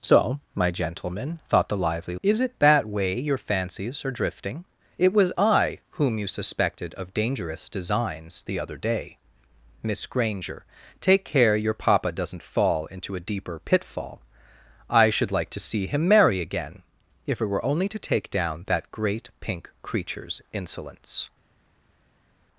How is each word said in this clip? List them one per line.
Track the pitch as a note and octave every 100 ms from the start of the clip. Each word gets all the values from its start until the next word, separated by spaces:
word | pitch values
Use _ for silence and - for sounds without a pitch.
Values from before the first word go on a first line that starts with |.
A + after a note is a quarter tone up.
"So, | - B2+ F#2+ C#3+ _
my | - F2+
gentleman," | F2+ E2+ E2+ F#2 F#2 C3+ E3 _
thought | G2+ -
the | G2+
lively | E2+ E2 F2 F2+
"Is | G3 G#3+
it | B3+ _
that | D3 D3+ G#2+
way | G#2 F#2+ G2+
your | D3 C3+
fancies | - G2 F#2 - G#2 C#3+
are | C3+
drifting? | B2 G#2 - G2 C#3 - _ _ -
It | F#3
was | G#3 F3+ -
I | G#3+ D#3+ E2 E2 _
whom | - C#3 A2
you | G2+
suspected | - F#2 - F2+ - F2 -
of | F2+
dangerous | - A2+ C3+ E2+ D#2 -
designs | G2+ F2 G#2+ A2 D#2+ D#2+ -
the | - F#2+
other | D2+ D2+
day, | A2+ A2+ D2+ - _ _ _ _ - -
Miss | A2+ G#2+ -
Granger. | B2+ A2+ G2 - C#2+ _ - - _
Take | - G3
care | - C#3 A2+ G#2+
your | G#2+ A2
papa | - G2+ F2
doesn't | E2+ F2 F2+
fall | - - G2 D#2+ D#2
into | F#2 -
a | F#2+ F2
deeper | G2+ - E2
pitfall. | - F3+ - - - - - _ - - - - -
I | A#2+ A2
should | - G#2
like | F#2+ E2+
to | -
see | - G#2+ F#2
him | C#3+ E3+
marry | G#3+ D#3 F#2+
again, | F2 F#2+ D2+ F2+ _ _ _ _ -
if | B2
it | G#2
were | G2
only | B2+ D3+ G3
to | G#3+
take | - A#2 -
down | F#2+ E2+ D#2+ F#2
that | F2 -
great | - G#2+ A2 - _
pink | - F2 - _
creature's | - G2+ F2 - - - -
insolence." | G#2 F#2 - D2 D2 - - - _ _ _ _ _ _ _ _ _ _ _ _